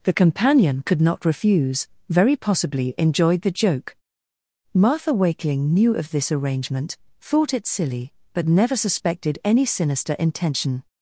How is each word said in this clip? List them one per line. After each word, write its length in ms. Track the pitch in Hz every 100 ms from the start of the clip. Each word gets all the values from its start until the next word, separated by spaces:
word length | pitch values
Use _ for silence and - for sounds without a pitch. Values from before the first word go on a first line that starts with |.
The 100 | -
companion 680 | - 175 - 240 294 165 135
could 160 | - 151
not 260 | 160 165
refuse, 640 | 165 151 214 190 131 135 - - -
very 300 | 175 220
possibly 580 | 285 - 190 151 139 127 -
enjoyed 420 | 160 147 170 175
the 80 | 202
joke. 460 | 180 214 139 - _ _ _ _ _ _ _ _
Martha 400 | 180 214 311 -
Wakeling 640 | 226 185 160 151 139 143
knew 220 | 175 233
of 160 | 220 151
this 200 | 147 -
arrangement, 680 | 147 139 135 127 131 151 - - _
thought 320 | - 302 302
it 140 | 247
silly, 480 | - - 147 123 123 _ _
but 120 | 180 165
never 280 | 170 233
suspected 640 | 262 208 - 175 175 156 143
any 220 | 208 233
sinister 480 | 262 - 156 139 - 151
intention. 640 | 165 - 170 135 139 131 - _